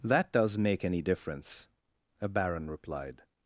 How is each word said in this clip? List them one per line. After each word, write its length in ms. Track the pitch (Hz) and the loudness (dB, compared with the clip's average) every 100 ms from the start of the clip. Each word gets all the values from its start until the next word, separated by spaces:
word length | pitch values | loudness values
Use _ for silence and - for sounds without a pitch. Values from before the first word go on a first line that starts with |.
"That 300 | 117 143 190 | 4 2 4
does 260 | 120 110 104 | 4 4 4
make 280 | 104 95 | 2 2
any 160 | 90 90 | 0 0
difference," 640 | 80 90 - 71 - - - _ _ _ _ _ | 0 0 -2 -8 -10 -14 -14 _ _ _ _ _
a 80 | 101 | -4
Baron 400 | 98 92 82 78 | 0 0 -2 -6
replied. 540 | 78 - 71 67 64 _ _ | -8 -8 -8 -8 -14 _ _